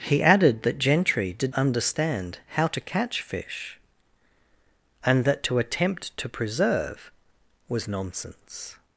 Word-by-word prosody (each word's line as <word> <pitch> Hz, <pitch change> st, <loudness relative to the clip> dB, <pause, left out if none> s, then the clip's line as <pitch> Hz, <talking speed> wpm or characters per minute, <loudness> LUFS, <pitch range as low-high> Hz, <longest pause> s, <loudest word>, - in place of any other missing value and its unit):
He 145 Hz, -2 st, +2 dB
added 160 Hz, -, +7 dB
that 120 Hz, +3 st, 0 dB
gentry 135 Hz, -, +2 dB
did 130 Hz, +7 st, -3 dB
understand 130 Hz, -, 0 dB
how -, -, +1 dB
to -, -, -4 dB
catch -, -, -3 dB
fish, -, -, -9 dB, 1.2 s
and 130 Hz, -1 st, +4 dB
that 140 Hz, 0 st, +1 dB
to 125 Hz, -, +1 dB
attempt 175 Hz, +10 st, -1 dB
to 130 Hz, -, -4 dB
preserve 115 Hz, -2 st, -2 dB, 0.6 s
was 115 Hz, -2 st, -4 dB
nonsense. 95 Hz, -2 st, -8 dB
130 Hz, 120 wpm, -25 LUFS, 110-145 Hz, 1.2 s, added